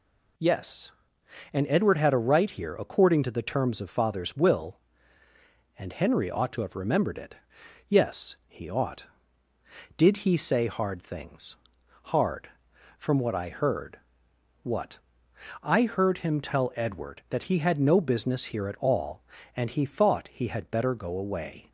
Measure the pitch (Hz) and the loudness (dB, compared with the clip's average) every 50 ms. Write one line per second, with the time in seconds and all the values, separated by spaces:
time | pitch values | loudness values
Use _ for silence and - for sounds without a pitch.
0 | _ _ _ _ _ _ _ _ 160 165 170 - - - - - - - _ _ | _ _ _ _ _ _ _ _ 2 2 2 2 -2 -8 -8 -8 -12 -16 _ _
1 | _ _ _ _ _ _ - - - - - 135 147 - 139 175 214 208 185 147 | _ _ _ _ _ _ -20 -20 -18 -4 -2 -2 0 2 2 4 4 4 4 4
2 | 156 147 131 123 110 123 143 160 202 208 - - 87 80 - - 107 _ - - | 4 4 4 4 4 4 4 4 4 0 -4 -8 -8 -6 -6 -8 -10 _ 4 6
3 | 190 180 170 151 135 123 110 117 113 - - 139 131 123 110 - 104 - - - | 6 6 6 4 2 0 -4 -4 -6 -2 -2 0 0 0 0 -2 -6 -4 -2 0
4 | 117 110 101 95 87 - - 135 160 185 127 85 78 87 - _ _ _ _ _ | 0 0 0 -4 -6 -6 -2 2 4 4 4 2 -2 -10 -14 _ _ _ _ _
5 | _ _ _ _ _ _ _ _ _ _ _ _ _ _ _ - 95 92 - - | _ _ _ _ _ _ _ _ _ _ _ _ _ _ _ -12 -10 -10 -4 -2
6 | 170 226 262 175 101 87 90 101 123 - - - 104 92 - 90 92 104 139 196 | 0 0 2 0 0 -2 -2 -2 -4 -2 -2 -6 -6 -4 -6 -6 -2 0 0 0
7 | 196 95 - - - - - - _ _ _ - - - - - _ _ 196 196 | 0 -2 -4 -8 -12 -14 -18 -20 _ _ _ -20 -20 -20 -20 -20 _ _ 4 4
8 | 151 - - - - - - _ _ _ - - 85 78 92 120 120 - 67 - | 4 4 -4 -6 -8 -8 -10 _ _ _ -16 -14 -12 -6 -2 -2 -2 -2 -6 -14
9 | - _ _ _ _ _ _ _ _ _ _ _ _ _ - - - _ - - | -18 _ _ _ _ _ _ _ _ _ _ _ _ _ -20 -20 -20 _ 0 4
10 | 156 190 202 - - 196 180 156 - - 143 120 120 107 - - 110 98 98 90 | 4 4 4 4 2 2 2 2 2 0 0 0 0 -2 -2 -4 -4 -4 -4 -8
11 | - - 98 80 73 - - - - - - _ _ _ _ _ _ _ _ _ | -10 -12 -12 -12 -12 -14 -16 -14 -14 -14 -14 _ _ _ _ _ _ _ _ _
12 | _ - - 151 120 87 67 69 - - _ _ _ _ _ _ - - - _ | _ -2 2 2 2 2 -2 -8 -14 -20 _ _ _ _ _ _ -20 -20 -20 _
13 | - - 147 139 123 120 98 87 87 85 87 - 147 143 104 78 71 - - - | 0 0 2 2 2 0 -2 -2 -4 -6 -4 0 0 0 0 -2 -6 -12 -16 -20
14 | _ _ _ _ _ _ _ _ _ _ _ _ _ 123 117 92 - - - - | _ _ _ _ _ _ _ _ _ _ _ _ _ -4 -4 -4 -4 -8 -14 -20
15 | _ _ _ _ _ _ _ - - - - - - 156 160 214 247 214 - - | _ _ _ _ _ _ _ -20 -20 -18 -18 -12 -2 2 4 4 4 2 2 2
16 | 190 190 185 - - 165 151 147 143 - - 139 127 123 - 117 117 117 - - | 2 2 2 0 -2 -2 -2 -2 -2 -2 0 0 0 0 -2 -4 -4 -4 -4 -6
17 | 73 71 69 - _ _ - 123 - - 185 160 143 175 170 147 139 139 170 202 | -10 -12 -12 -18 _ _ -6 -6 -2 0 -2 0 2 0 2 2 4 6 4 4
18 | 170 127 123 117 - 127 127 123 - - - 107 98 98 98 - - 135 127 92 | 4 2 0 0 0 -2 -2 -2 -4 -4 -4 -4 -4 -4 -6 -2 0 0 0 0
19 | 73 73 - - _ _ - - - - _ - 101 - - 151 143 - - - | -2 -6 -10 -14 _ _ -20 -20 -20 -10 _ -4 -4 -2 -2 -2 -2 -4 2 2
20 | 208 208 139 85 - - - - 127 101 - 110 - _ - 113 120 127 127 107 | 4 4 4 0 -4 -12 -8 -6 -6 -4 -4 -6 -6 _ -2 -2 0 0 -2 -4
21 | 98 87 87 95 98 101 101 87 78 - - - - _ | -6 -6 -6 -4 -4 -4 -4 -6 -6 -8 -12 -18 -20 _